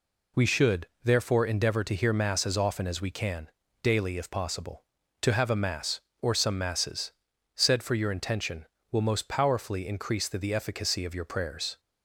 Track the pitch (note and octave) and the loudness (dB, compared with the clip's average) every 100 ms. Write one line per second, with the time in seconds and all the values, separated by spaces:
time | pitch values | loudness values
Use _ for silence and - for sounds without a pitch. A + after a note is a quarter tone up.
0 | _ _ _ - A#2 - C3+ F#2 - _ | _ _ _ 2 2 4 4 4 -4 _
1 | A#2 A#2+ - A#2+ A2+ G#2+ A2+ A2 G#2 G2 | 2 2 4 2 2 2 2 2 -2 0
2 | A#2 G#2+ G#2 F#2+ G2+ F#2+ G2+ - F#2 E2+ | 2 2 0 0 0 0 0 0 -4 -4
3 | F#2+ - G#2 E2+ D#2 _ _ _ B2 A2 | -6 -4 -4 -4 -10 _ _ _ 2 2
4 | F#2+ F2 - G2 F2 - E2+ - _ _ | 2 -4 -4 -4 -4 -6 -8 -14 _ _
5 | _ _ - G#2+ B2 G#2+ G2 D#2 - - | _ _ 2 2 2 0 0 -2 -4 -6
6 | _ _ B2 A2 A2 G2 F2+ E2+ - - | _ _ 0 2 0 0 -2 -2 -4 -6
7 | - _ _ _ _ - - B2+ - A#2+ | -10 _ _ _ _ 0 2 2 0 0
8 | G#2+ F#2 - A2 - E2+ - _ _ A2+ | 0 -2 -2 -2 -2 -8 -14 _ _ 0
9 | A2 G#2+ - - C#3 A#2+ - G2 F2 G2+ | 2 0 -2 2 2 2 -2 -4 -4 -6
10 | - G#2+ - G2 G2+ G#2 - - E2+ - | -2 -2 -2 -4 -2 -2 -4 -4 -4 -2
11 | F2 F2 E2 G2 E2 D#2+ - - _ _ | -4 -6 -4 -4 -4 -6 -10 -10 _ _